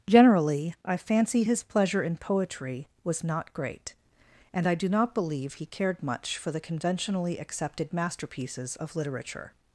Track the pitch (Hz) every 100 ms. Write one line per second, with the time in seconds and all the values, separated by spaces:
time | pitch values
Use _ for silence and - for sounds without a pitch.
0 | - 233 247 196 151 143 160 - - 180
1 | - 220 226 240 220 240 - 214 190 196
2 | 151 165 - 196 180 - 131 127 147 _
3 | 175 160 165 160 - - 135 - - -
4 | _ _ _ _ _ 180 175 170 190 208
5 | 240 - 165 147 139 - 156 - 190 175
6 | 143 117 - - - 156 - 165 175 180
7 | - 190 175 170 - - 151 - 156 175
8 | 170 - 147 - 127 - 127 - 160 165
9 | 143 127 - - - _ _